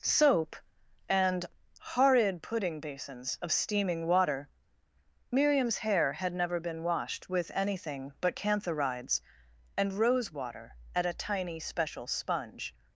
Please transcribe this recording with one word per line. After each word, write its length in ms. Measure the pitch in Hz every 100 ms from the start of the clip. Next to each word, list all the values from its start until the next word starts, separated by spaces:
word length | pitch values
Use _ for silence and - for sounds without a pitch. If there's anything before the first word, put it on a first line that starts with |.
Soap? 520 | - - 294 185 160 - - _ - - -
and 360 | 190 185 185 - - _ -
horrid 600 | - - 269 262 208 175
pudding 380 | - 226 190 156
basins 580 | 147 139 - 123 156 -
of 100 | 170
steaming 560 | - - 208 196 165 165
water. 400 | 180 170 135 147 _ _ _ _ _ _ _ _
Miriam's 500 | 254 294 285 240 -
hair 340 | 214 190 143
had 200 | 147 185
never 280 | 175 175 175
been 220 | 170 165
washed 440 | 170 165 120 - -
with 240 | 180 170
anything 600 | - 196 190 160 139 135 -
but 120 | 185
cantharides 880 | - 208 208 180 151 139 127 123 - - - - - -
and 200 | - 196
rose 360 | 196 226 254 233
water 460 | 147 123 113 117 - -
at 120 | 180 175
a 80 |
tiny 440 | - - 196 180 160
special 480 | - - 160 - 123
sponge. 680 | - - 165 117 113 - - _